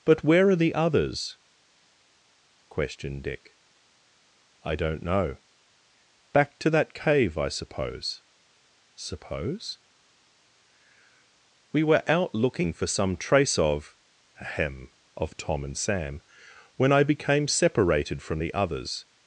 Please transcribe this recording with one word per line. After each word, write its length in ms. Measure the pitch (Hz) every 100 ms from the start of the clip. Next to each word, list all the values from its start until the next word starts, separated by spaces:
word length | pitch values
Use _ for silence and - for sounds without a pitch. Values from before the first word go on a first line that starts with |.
"But 200 | - 156
where 260 | 143 170 196
are 60 |
the 180 | 180 165
others?" 640 | 151 165 127 71 - - - _ _ _ _ _ _ _ _ _ _ _ _ _
questioned 560 | - 71 - 71 69
Dick. 320 | 71 65 - _ _ _ _ _ _ _ _ _ _ _
"I 120 | 82 80
don't 260 | 80 78
know 360 | 85 98 82 69 _ _ _ _ _ _ _ _ _
back 240 | 143 143 _
to 120 | 156
that 200 | 156 -
cave, 460 | - - 147 104 78
I 100 | 73
suppose 760 | - - - 64 62 - - _ _ _ _ _ _ _
suppose. 840 | - - 92 - 67 92 202 - - _ _ _ _ _ _ _ _ _ _ _ _ _ _ _ _ _ _ _
We 120 | 151
were 200 | 156 156 -
out 280 | 165 185
looking 400 | 110 123 - 85
for 120 | - 90
some 300 | - 95 90
trace 420 | - 139 139 -
of 380 | 78 76 - _ _ _ _ -
ahem 500 | - - 78 65 64 _ _ -
of 220 | 80 -
Tom 260 | - 76
and 140 | 69 69
Sam, 440 | - 98 71 71 _ - - - - -
when 160 | 131
I 120 | 139
became 440 | 143 147 - 143 147
separated 720 | - 170 - 90 78 73 73
from 200 | - 80
the 120 | 85 95
others. 500 | 95 69 62 - - _